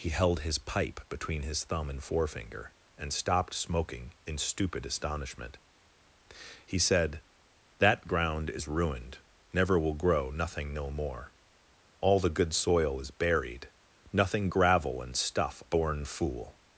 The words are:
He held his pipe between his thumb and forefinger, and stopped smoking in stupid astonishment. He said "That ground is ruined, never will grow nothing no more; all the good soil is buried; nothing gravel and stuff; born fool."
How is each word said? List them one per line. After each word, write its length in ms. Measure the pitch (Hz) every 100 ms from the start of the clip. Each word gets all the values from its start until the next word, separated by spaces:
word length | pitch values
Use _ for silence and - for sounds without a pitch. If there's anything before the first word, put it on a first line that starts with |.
He 80 | 87
held 300 | 78 90 85
his 180 | 80 -
pipe 420 | - 104 76 - -
between 340 | 73 - 78
his 200 | 73 73
thumb 240 | - 85 73
and 140 | 67
forefinger, 720 | - 82 80 64 55 53 55 _ _ -
and 160 | 76
stopped 400 | - - 90 87
smoking 640 | - - 85 80 64 62 -
in 140 | - 76
stupid 440 | - - 95 69
astonishment. 760 | 67 - 76 76 69 - 58 - _ _ _ _ _ _ _ - - -
He 140 | - 90
said 420 | - 92 80 73 _ _ _ _ _ _
"That 300 | 101 - 87
ground 420 | 87 82 78 78
is 180 | 71 73
ruined, 520 | 78 85 65 64 - _ _ _
never 240 | 90 92 90
will 160 | 80
grow 380 | 76 87 78 65
nothing 420 | 73 80 - 73
no 160 | 73 71
more; 460 | 73 73 60 - _ _ _ _ _ _ _
all 200 | 95 98
the 140 | 90
good 180 | 80 85
soil 480 | 80 - 85 76 67
is 120 | 67
buried; 580 | - 85 80 60 60 - _ _ _ -
nothing 380 | 98 98 107 95
gravel 540 | 95 90 90 69 64
and 160 | 64 64
stuff; 440 | - - 71 - -
born 340 | 82 80 73
fool." 540 | 71 - 80 62 55 - _